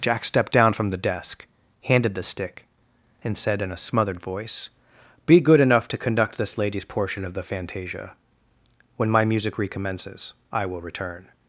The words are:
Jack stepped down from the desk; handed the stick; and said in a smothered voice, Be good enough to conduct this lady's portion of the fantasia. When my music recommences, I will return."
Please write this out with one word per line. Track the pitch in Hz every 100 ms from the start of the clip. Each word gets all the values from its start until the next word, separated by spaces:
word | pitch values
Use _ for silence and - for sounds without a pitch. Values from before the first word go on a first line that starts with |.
Jack | 117 117
stepped | - 131 113
down | 127 113
from | 104 104
the | 92
desk; | 98 90 - - - _ _ _
handed | - 123 117
the | 95
stick; | 87 - 92 - _ _ _ _ _ _
and | 117 101
said | 117 101
in | 95
a | 90
smothered | - 117 101 92
voice, | - 95 113 - - _ _ _ - _
Be | - 170
good | 143 156
enough | 131 120 -
to | -
conduct | 123 113 110 -
this | 104 -
lady's | 104 98
portion | - - 98 -
of | 95
the | 92
fantasia. | 87 98 90 98 90 92 101 - _ _ _ _ _ _ _
When | - 110
my | 110
music | 110 110 104 104
recommences, | 101 - 98 95 95 95 - _ _
I | 110
will | 98 90
return." | 85 - 92 87 92 _